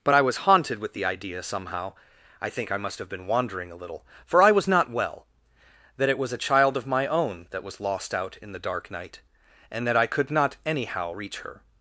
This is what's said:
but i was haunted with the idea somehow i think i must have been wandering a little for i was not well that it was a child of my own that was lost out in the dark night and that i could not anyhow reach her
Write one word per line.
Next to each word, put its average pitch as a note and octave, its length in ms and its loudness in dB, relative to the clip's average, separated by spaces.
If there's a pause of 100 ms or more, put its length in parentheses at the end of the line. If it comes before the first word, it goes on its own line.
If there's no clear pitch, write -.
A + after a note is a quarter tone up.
but C#3+ 120 4
i C#3+ 80 8
was B2+ 240 0
haunted E3 340 4
with G#2 140 -6
the G2 120 -4
idea F#2 380 -4
somehow F#2 500 -6 (480)
i G#2+ 80 -4
think G#2+ 220 -6
i G2 60 0
must G2+ 220 -6
have F#2+ 100 -10
been F#2 180 -10
wandering G2 440 -2
a E2+ 60 -14
little E2+ 280 -12 (200)
for F3 160 6
i G#3 100 8
was G3+ 160 2
not F3+ 240 2
well G#2+ 340 -4 (720)
that C3+ 120 2
it C3+ 100 0
was C3 120 -4
a B2 60 -4
child C3+ 400 4
of A#2+ 100 -4
my C3+ 200 0
own A2 440 -2
that F#2+ 140 -8
was G2 160 -12
lost G2 340 -2
out F#2+ 260 -4
in G#2 120 -12
the F#2 60 -10
dark F2+ 300 -6
night F#2 320 -12 (480)
and A#2+ 180 -4
that A#2 100 4
i A#2 100 6
could C#3 240 -2
not C#3+ 340 2
anyhow G2 480 -4
reach G2 300 -10
her - 220 -14 (180)